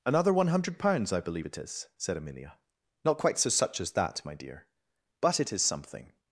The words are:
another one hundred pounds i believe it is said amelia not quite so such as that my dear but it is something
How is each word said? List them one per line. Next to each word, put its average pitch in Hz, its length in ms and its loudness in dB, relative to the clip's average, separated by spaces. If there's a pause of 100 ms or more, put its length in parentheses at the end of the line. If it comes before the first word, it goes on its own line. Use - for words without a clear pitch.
another 170 280 4
one 185 140 4
hundred 175 320 0
pounds 156 340 2
i 90 60 2
believe 85 280 -4
it - 140 -10
is - 300 -10 (100)
said 87 200 -4
amelia 71 400 -12 (460)
not 151 140 2
quite - 200 2
so 123 120 2
such - 300 0
as 87 120 -4
that - 320 0
my 73 100 -10
dear 69 340 -14 (520)
but 170 200 2
it - 120 -2
is 98 100 -2
something - 500 -4 (200)